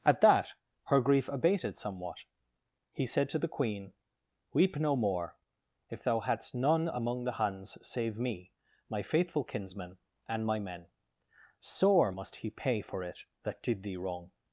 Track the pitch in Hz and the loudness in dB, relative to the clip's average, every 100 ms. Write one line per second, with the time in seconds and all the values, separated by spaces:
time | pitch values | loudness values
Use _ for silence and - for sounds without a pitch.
0 | - - 220 123 - - _ _ - 139 | 4 6 8 6 2 -14 _ _ 2 4
1 | 123 139 - 143 165 196 107 - 104 95 | 6 4 2 2 2 2 -2 -4 -6 -4
2 | 90 - - _ _ _ _ _ _ - | -8 -8 -18 _ _ _ _ _ _ -2
3 | 127 - 139 156 - - 120 101 98 _ | 2 2 2 0 -2 0 -2 -2 -10 _
4 | _ _ _ _ _ 143 185 147 151 135 | _ _ _ _ _ 2 2 2 0 2
5 | 107 90 85 _ _ _ _ _ _ 113 | 2 0 -4 _ _ _ _ _ _ -4
6 | - 117 104 113 - 123 131 160 165 123 | 0 0 0 -2 -2 -2 2 2 0 -2
7 | 117 123 123 120 107 95 95 - - 127 | -2 -2 -4 -2 -2 -2 -8 -6 -4 -2
8 | 113 107 123 90 90 _ _ _ _ 107 | -2 -2 -4 -4 -10 _ _ _ _ -6
9 | 104 165 180 151 - 117 95 95 90 95 | 0 0 2 -2 -4 -6 -6 -8 -10 -14
10 | _ _ - 113 110 110 98 87 85 _ | _ _ -6 -4 0 -2 -4 -10 -14 _
11 | _ _ _ _ - _ - - 190 190 | _ _ _ _ -20 _ -6 2 4 4
12 | 107 92 92 - 110 - 135 110 - 95 | 2 -2 -10 -8 -8 -4 -2 -2 -4 -6
13 | 90 - - _ 107 - - 101 98 92 | -6 -10 -20 _ -8 -4 -4 -4 -4 -4
14 | 92 87 87 _ _ | -4 -6 -12 _ _